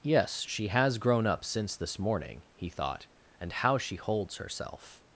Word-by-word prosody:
'Yes, 155 0 +3
she 105 - -2
has 130 +1 +4
grown 115 -1 +4
up 100 - +1
since 105 -4 -2
this 85 +3 -5
morning!' 105 +1 -2
he 90 - -8
thought, 90 - -5 0.3
'and 85 -1 -8
how 125 +4 +4
she 105 -5 -4
holds 105 +1 -2
herself! - - -9
110 Hz, 175 wpm, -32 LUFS, 95-125 Hz, 0.3 s, has